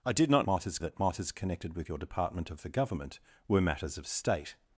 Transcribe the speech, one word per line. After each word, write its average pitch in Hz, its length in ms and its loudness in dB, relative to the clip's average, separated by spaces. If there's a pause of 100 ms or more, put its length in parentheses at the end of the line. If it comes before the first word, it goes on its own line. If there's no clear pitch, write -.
I 123 100 2
did 156 180 6
not 139 160 6
matters 95 320 0
that 85 240 -4
matters 95 320 0
connected 87 440 -4
with 82 140 -6
your 78 80 -4
department 85 540 -4
of 80 100 -12
the 87 80 -10
government 80 500 -4 (280)
were 101 120 6
matters 78 380 0
of 76 80 -12
state." - 500 -2 (240)